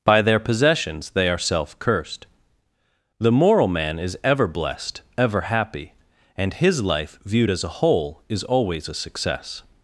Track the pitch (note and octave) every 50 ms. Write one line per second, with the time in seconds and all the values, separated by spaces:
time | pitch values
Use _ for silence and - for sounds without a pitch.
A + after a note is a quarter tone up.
0 | _ A2 G#2+ A2 G#2 A2 A2 G#2+ A2 - A#2 A2 C#3 D3+ E3 - - F2 D#2 D2+
1 | - - _ F#2+ F#2 F2+ F2 E2+ - - F#2 E2 D2 - - _ - B2 A2 E2+
2 | D2+ - - - - _ _ _ _ _ _ _ _ _ _ _ _ _ _ _
3 | _ _ _ _ A2 A#2 A#2 C3+ E3 G3 A3+ G3 C3 F#2+ F2 E2 D#2 D2+ D#2 D#2+
4 | F2 F2+ F2+ - - C3 C#3+ C#3 A#2+ E2+ D#2 E2+ D#2 C#2 B1 - - - - -
5 | _ _ _ - B2+ A#2 G#2 G2 - F#2+ A2+ A2+ G#2+ - - D2 C#2+ - _ _
6 | _ _ _ _ _ _ _ - F#2+ F#2+ - - E3 F#3+ F#3 C#3+ G#2 F#2 D#2 D2+
7 | D#2 - - _ _ G2 G#2 A#2+ A#2 G2+ F#2+ E2 - E2 - - - E3 C3+ F2+
8 | D2 D2 D2+ _ _ _ A2 F#2+ - - B2 C3 A#2+ F#2 E2+ D#2+ - D#2 D2+ -
9 | - D#2+ _ - - F2+ D2 - - - - - - _ _ _